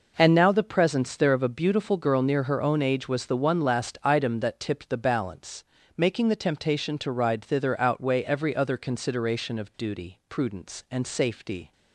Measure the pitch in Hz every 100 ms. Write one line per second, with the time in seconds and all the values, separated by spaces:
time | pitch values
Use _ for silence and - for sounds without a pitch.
0 | _ - 165 165 185 202 208 - 165 139
1 | 123 - 143 131 127 117 175 202 - 190
2 | 147 135 131 143 131 135 143 151 135 135
3 | - 127 - 127 143 175 139 120 120 -
4 | 143 147 127 117 120 - - 143 - 127
5 | 127 117 92 - - - _ _ _ -
6 | 175 214 233 214 185 151 160 147 - 147
7 | 143 123 117 113 - 143 135 123 123 -
8 | 131 127 - 143 156 139 135 127 - 120
9 | - 123 113 117 - 113 101 - 110 98
10 | 87 92 _ - 127 98 - - _ 127
11 | 123 - 127 110 - 92 87 _ _